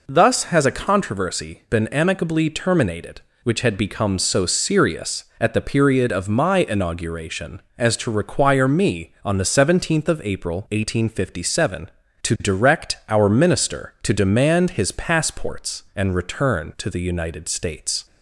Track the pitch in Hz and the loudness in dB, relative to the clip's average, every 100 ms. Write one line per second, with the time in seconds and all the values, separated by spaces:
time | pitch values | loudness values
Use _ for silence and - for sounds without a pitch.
0 | - 139 214 254 - 170 127 - - 202 | 0 4 4 4 0 2 2 0 0 0
1 | - 98 90 - 80 85 _ 113 110 139 | 0 -4 -4 -4 -10 -16 _ 0 0 0
2 | 175 190 165 160 156 156 185 180 104 85 | 0 0 0 0 0 -2 0 2 2 -2
3 | - - _ _ 120 113 123 101 101 - | -12 -18 _ _ -2 0 0 0 -4 0
4 | 107 92 - 110 87 - - 196 120 78 | 0 0 0 0 0 -2 0 2 2 0
5 | - - - _ 117 98 - 139 139 131 | -8 -10 -12 _ 0 0 0 2 4 4
6 | 123 95 95 110 165 196 - 104 87 85 | 2 0 0 0 2 0 0 0 -2 -4
7 | 82 82 80 - 78 87 _ - 117 - | -6 -8 -8 -10 -10 -14 _ -2 -2 0
8 | - 107 95 - 139 135 131 156 196 87 | -2 -4 -4 0 2 4 2 2 0 -2
9 | 82 _ 101 98 92 - 139 180 - 156 | -10 _ -2 0 2 2 4 2 2 0
10 | 147 156 104 95 87 85 - 107 107 117 | 0 -2 -2 -4 -4 -6 -4 -4 -2 -2
11 | 113 - 92 - 87 - 151 76 80 _ | -2 -2 -6 -4 -4 0 0 -2 -14 _
12 | _ _ - 113 98 95 127 165 - - | _ _ -2 -2 0 4 4 4 -2 -12
13 | - 107 104 110 175 143 - 67 - _ | 0 4 6 6 4 2 -2 -6 -12 _
14 | - 101 95 107 147 170 180 - 95 - | -2 2 4 4 4 2 0 0 -4 -4
15 | - 165 - - - - - - - - | -2 0 -2 -4 -6 -6 -10 -12 -12 -4
16 | 98 90 - - 139 92 78 - 104 90 | -2 -2 -4 -4 -2 -2 -4 -8 -6 -4
17 | 90 87 82 78 80 - 85 76 - - | -4 -4 -6 -8 -8 -6 -6 -8 -8 -8
18 | - _ | -10 _